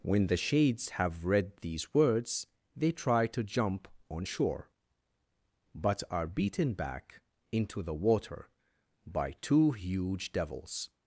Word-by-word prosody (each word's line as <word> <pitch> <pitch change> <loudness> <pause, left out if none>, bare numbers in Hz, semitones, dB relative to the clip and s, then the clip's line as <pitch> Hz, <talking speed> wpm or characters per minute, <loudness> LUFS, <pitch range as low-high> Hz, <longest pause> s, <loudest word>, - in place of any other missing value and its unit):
When 100 0 +3
the 90 - +3
shades 130 - +3
have 85 -2 -2
read 100 +1 +2
these 80 -1 -6
words 120 -6 +4 0.3
they 160 +1 +2
try 120 -8 +2
to 115 +1 -3
jump 100 -3 -2 0.2
on 80 +3 -6
shore, 95 - -2 1.0
but 100 -1 0
are 85 -2 -2
beaten 100 - 0
back - - -8 0.3
into 105 -2 -2
the 80 -3 -5
water 105 +5 +1 0.6
by - - -3
two 150 +1 +6
huge 95 -3 -4
devils. - - -4
100 Hz, 130 wpm, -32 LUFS, 90-120 Hz, 1.0 s, two